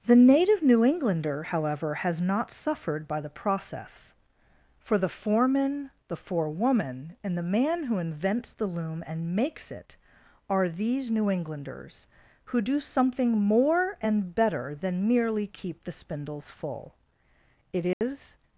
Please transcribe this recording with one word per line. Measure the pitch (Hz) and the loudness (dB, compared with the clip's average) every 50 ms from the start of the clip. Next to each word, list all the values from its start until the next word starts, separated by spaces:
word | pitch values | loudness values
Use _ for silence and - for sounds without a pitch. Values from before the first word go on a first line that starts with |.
| _ | _
The | - 240 | 8 8
native | 247 247 254 269 311 359 381 427 370 320 | 10 10 10 10 8 6 4 4 4 6
New | 262 240 226 226 | 6 6 6 6
Englander | 254 320 359 302 220 175 165 151 151 139 147 | 4 2 2 0 0 0 0 -2 -2 -4 -4
however | 160 - - 165 151 151 147 147 165 151 147 | -6 -4 -2 -2 0 -2 -2 -2 -4 -4 -4
has | - - 180 170 160 | -2 -2 -2 -2 0
not | 175 185 196 214 - - | 0 0 0 0 -2 -4
suffered | - - - 302 302 - - - 147 156 156 | -8 -6 -4 -4 -4 -2 -4 -4 -4 -4 -4
by | - 151 156 | -4 -6 -6
the | 147 147 | -6 -8
process; | - - - 208 196 190 - - - 123 110 - - - - - - _ _ _ _ _ _ _ _ _ _ _ _ _ | -12 -4 -2 -2 -2 -2 -4 -8 -10 -12 -12 -14 -18 -20 -20 -20 -20 _ _ _ _ _ _ _ _ _ _ _ _ _
for | _ - 220 | _ 0 2
the | 196 196 - | 2 2 0
foreman, | - - - 214 208 226 247 262 269 277 277 277 285 285 277 269 _ _ _ | -4 -6 -2 0 2 4 4 4 4 2 2 0 -2 -4 -8 -10 _ _ _
the | _ 175 | _ -10
forewoman | - - - 185 170 156 156 156 170 220 262 269 220 151 135 123 127 139 165 - _ | -10 -6 -4 -2 -2 -2 -2 -2 0 2 2 2 2 0 -2 -8 -10 -12 -14 -16 _
and | - 196 175 | -6 -4 -4
the | 170 170 | -2 -2
man | 175 185 226 262 302 339 349 311 | 0 0 2 2 2 0 -2 -2
who | 240 226 | -2 -2
invents | 185 170 165 156 151 170 190 208 240 233 - - | -2 -2 -4 -4 -2 -2 0 0 -2 -4 -8 -6
the | - 220 | -6 -4
loom | 190 170 170 165 160 160 165 - | -4 -4 -4 -6 -6 -6 -8 -8
and | - 160 165 165 165 180 | -8 -6 -6 -4 -2 0
makes | 202 247 330 - - - - 127 | 0 0 -2 -4 -10 -12 -12 -12
it, | 92 - - - _ _ _ _ - _ - _ _ _ - | -14 -14 -18 -20 _ _ _ _ -20 _ -20 _ _ _ -2
are | 196 190 185 175 | 0 2 2 0
these | 160 175 214 233 254 277 262 233 | 0 -2 -2 -2 -2 -2 -2 -2
New | 226 220 214 202 | 0 0 2 2
Englanders, | 190 180 165 156 156 143 143 139 123 127 - 170 - - - _ _ - - _ _ _ _ | 0 0 -2 -6 -8 -8 -8 -10 -10 -12 -14 -14 -16 -18 -20 _ _ -20 -20 _ _ _ _
who | - - 240 | -2 -2 0
do | 202 247 277 294 | 0 0 -2 -2
something | 277 - - 262 254 262 247 - 254 240 | -2 -2 0 2 2 2 2 0 0 2
more | 226 214 202 202 214 226 262 294 330 349 370 370 - _ | 2 2 2 4 4 4 4 4 2 2 0 -2 -4 _
and | - 214 214 214 196 180 170 | -2 0 0 0 0 -2 0
better | - 226 220 175 135 123 139 147 | 2 2 2 2 -2 -6 -6 -8
than | 147 190 185 180 180 196 | -6 -4 -4 -2 0 0
merely | 220 247 240 233 226 220 214 208 | 2 2 2 2 0 -2 -4 -4
keep | 202 - - - 180 160 _ _ | -6 -8 -8 -8 -8 -8 _ _
the | 180 | -12
spindles | 156 - - - 165 147 147 147 147 147 - - | -12 -12 -10 -10 -8 -8 -6 -8 -8 -10 -12 -16
full. | - - - 147 120 107 - 165 _ _ _ _ _ _ _ _ _ _ _ _ _ _ _ _ - | -12 -10 -8 -8 -8 -8 -12 -16 _ _ _ _ _ _ _ _ _ _ _ _ _ _ _ _ -4
It | 185 165 | -2 0
is | 175 - _ 226 254 277 - - - - _ _ _ _ | 0 0 _ -2 -4 -4 -8 -14 -18 -18 _ _ _ _